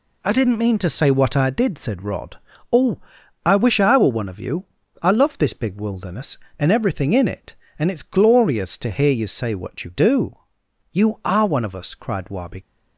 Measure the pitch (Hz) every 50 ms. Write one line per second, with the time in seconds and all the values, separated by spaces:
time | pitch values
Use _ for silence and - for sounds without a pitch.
0 | _ _ _ _ _ 185 190 254 262 247 240 208 226 240 233 208 - 160 - -
1 | 156 143 135 131 135 123 - 139 131 131 135 - 254 254 160 - - - 101 87
2 | 95 101 98 82 - - - - _ _ - - - _ - 247 262 254 175 -
3 | - - - - _ _ _ _ _ 160 196 202 202 247 - - 196 202 254 254
4 | 202 139 110 113 101 95 92 98 104 104 135 185 - _ _ _ _ _ _ -
5 | - 180 208 226 269 311 - - 151 127 - _ 123 104 95 101 104 107 98 92
6 | 92 92 87 104 - - - - - - - - 147 156 202 240 220 196 - -
7 | 143 139 196 269 262 147 98 - _ - - - _ _ _ - 151 180 185 147
8 | - _ - 190 208 220 240 247 233 180 123 107 95 - - - - 117 104 -
9 | 143 147 135 113 110 101 - - 127 117 107 92 90 - _ - - 92 92 -
10 | 151 226 277 262 90 - - _ _ _ _ _ _ _ _ _ _ _ _ 170
11 | 214 220 208 - - - 185 214 214 202 156 123 113 101 95 92 90 - - _
12 | - - 110 98 92 - 98 92 87 85 - 95 - _ _ _ _ _ _